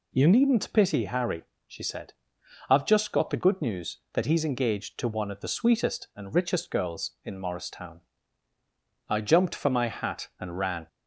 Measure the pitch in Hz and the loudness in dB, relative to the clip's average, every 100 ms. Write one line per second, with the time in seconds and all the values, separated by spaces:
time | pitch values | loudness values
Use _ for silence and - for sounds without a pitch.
0 | _ 127 147 233 269 247 - - 196 139 | _ 4 6 6 6 2 2 2 4 2
1 | 98 123 120 85 _ _ _ - - 87 | 0 -2 -2 -4 _ _ _ -10 -8 -8
2 | 78 _ _ _ _ - - 139 - 214 | -12 _ _ _ _ -20 2 2 4 2
3 | - - - 123 175 190 131 92 85 - | 2 -2 0 2 2 2 -2 -2 -6 -14
4 | _ - 113 160 156 127 123 104 - - | _ -4 0 0 0 0 0 -2 -6 -6
5 | 123 110 101 101 - - 233 233 107 - | -4 -2 -4 -6 -8 0 2 2 0 -4
6 | - - 98 151 185 165 - 113 90 82 | -12 -12 -2 -2 0 -4 -2 -2 -2 -4
7 | - _ 117 95 92 87 - - 87 85 | -10 _ -10 -6 -6 -6 -8 -12 -14 -14
8 | _ _ _ _ _ _ _ _ _ _ | _ _ _ _ _ _ _ _ _ _
9 | _ 107 107 170 185 - 143 127 117 - | _ -2 4 4 4 0 0 0 -2 -2
10 | 107 87 - _ 92 87 95 87 80 _ | -6 -6 -12 _ -6 -4 -4 -4 -10 _